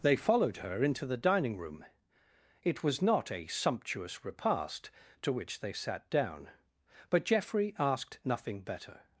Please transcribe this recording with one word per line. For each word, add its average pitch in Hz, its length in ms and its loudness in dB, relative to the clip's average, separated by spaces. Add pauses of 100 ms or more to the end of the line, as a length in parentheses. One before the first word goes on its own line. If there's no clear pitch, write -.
They 143 140 6
followed 202 420 4
her 98 260 -2
into 143 220 0
the 127 120 -2
dining 135 400 2
room. 78 280 -10 (760)
It - 200 -2
was 147 180 0
not 190 300 2
a 87 160 -6
sumptuous - 760 -4
repast 101 640 -2 (320)
to 143 100 0
which 120 280 -4
they 101 140 -6
sat - 360 -6
down, 87 400 0 (600)
but 175 160 4
Geoffrey 208 520 2
asked 135 460 0
nothing 117 400 -2
better. - 380 -10 (180)